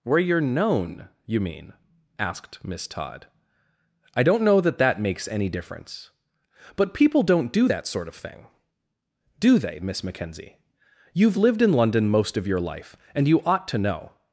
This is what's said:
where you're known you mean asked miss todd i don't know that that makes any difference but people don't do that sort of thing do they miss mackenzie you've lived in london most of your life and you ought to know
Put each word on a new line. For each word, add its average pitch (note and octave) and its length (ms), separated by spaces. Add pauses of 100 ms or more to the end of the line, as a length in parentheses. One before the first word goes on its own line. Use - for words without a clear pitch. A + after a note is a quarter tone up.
where C#3 160
you're F3 220
known C3+ 680 (160)
you A2+ 140
mean D2+ 340 (440)
asked - 460
miss F2+ 240
todd C2+ 400 (880)
i B2+ 80
don't G3 180
know G3+ 200
that E3+ 180
that B2+ 200
makes G2 280
any G#2 200
difference - 640 (680)
but G3 180
people D4 300
don't E3 300
do A#3 160
that F2 200
sort F2 200
of D#2+ 80
thing - 320 (920)
do A#3+ 200
they E2 200
miss F#2 240
mackenzie E2+ 540 (560)
you've G3+ 240
lived G#3+ 240
in G#3+ 120
london A2+ 360
most G#2+ 280
of G2 100
your F#2 140
life D#2 360 (180)
and C#3 120
you D#3+ 180
ought F#3 240
to A#2 100
know G2 340 (200)